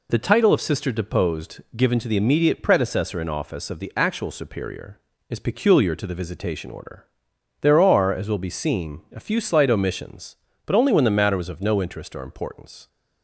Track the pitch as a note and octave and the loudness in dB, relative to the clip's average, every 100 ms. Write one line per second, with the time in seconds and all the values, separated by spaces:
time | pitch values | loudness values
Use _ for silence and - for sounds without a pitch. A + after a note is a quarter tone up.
0 | _ A#2 - A3+ A3 D#3+ - D3 C#3 A2+ | _ -2 2 4 4 2 0 -2 -2 -4
1 | G2+ A#2 F2+ D#2+ D#2+ - _ A2 B2 A#2+ | -2 0 2 0 -8 -16 _ 0 0 2
2 | A#2 G#2 G#2+ D#3 E3 - - F3 B2 G#2 | 0 0 2 2 2 0 2 2 2 -2
3 | E2 F2+ E2 D2+ C#2+ D2 - E2 F#2+ - | -2 -4 -4 -4 -6 -10 -10 -8 -6 -2
4 | E3+ - F2 - D2+ - A#1+ G1+ G1+ G#2 | -2 -2 -8 -8 -12 -8 -10 -10 -14 -20
5 | _ _ _ A2 B2+ - G#3 F3 F#2 D#2+ | _ _ _ -6 -6 -2 4 6 4 -2
6 | F2+ F2 E2+ F2 F2+ D2+ C2 G#1 - - | -6 -6 -6 -6 -6 -6 -10 -14 -16 -20
7 | _ _ _ _ _ _ D3 D3+ F#3+ A#2+ | _ _ _ _ _ _ 4 6 6 6
8 | F#2+ E2 G2+ G2+ F2+ - D#3+ G#2+ D#2+ D2 | 4 0 -2 -4 -4 -4 -2 -2 -4 -10
9 | _ - - A3 - D#3+ C3+ G#2+ F#2+ - | _ -18 -4 -4 2 2 4 4 2 -2
10 | - F#2+ - _ _ _ - G3 C#4 F#3+ | -12 -16 -20 _ _ _ 0 2 4 4
11 | B2 G#2 G#2 F#2+ E2+ D#2+ G2+ G#2 F2+ - | 4 4 2 0 -4 -4 0 0 -2 -6
12 | D#2 D2 C2 - E2 - - - - _ | -12 -12 -12 -8 -10 -10 -20 -20 -20 _
13 | _ _ | _ _